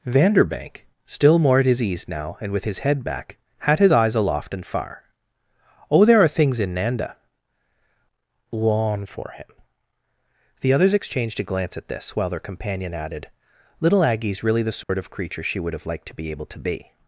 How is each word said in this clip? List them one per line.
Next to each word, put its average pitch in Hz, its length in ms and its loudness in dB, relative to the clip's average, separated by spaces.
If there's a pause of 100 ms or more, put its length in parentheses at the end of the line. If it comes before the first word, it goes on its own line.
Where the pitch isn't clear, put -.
Vanderbank, 143 800 0 (200)
still 151 320 4
more 135 220 4
at 131 60 2
his 127 160 2
ease 95 260 -2
now 78 340 -8
and 101 100 -6
with 98 120 -2
his 101 160 -4
head 139 240 0
back, - 340 -8 (220)
had 156 200 0
his 196 140 6
eyes 113 240 4
aloft 87 380 0
and 92 120 -8
far. - 380 -8 (880)
"Oh 180 140 8
there 226 180 8
are 160 60 6
things 135 300 2
in 92 140 0
Nanda!" 104 440 -2 (1300)
lawn 107 540 0
for - 320 -12
him - 100 -16 (1120)
The 131 120 2
others 185 200 4
exchanged 123 460 -2
a 110 40 -4
glance 92 340 -4
at - 120 -12
this, - 260 -10
while 95 140 0
their 85 100 -4
companion 95 540 -6
added: 78 360 -8 (520)
"Little 180 220 4
Aggie's 117 400 0
really 113 200 2
the 110 80 -2
sort - 260 -4
of 92 140 -8
creature - 320 -8
she - 160 -4
would 82 140 -4
have 78 140 -8
liked 85 200 -8
to - 80 -16
be 80 160 -8
able 76 160 -8
to - 120 -16
be." - 340 -6 (160)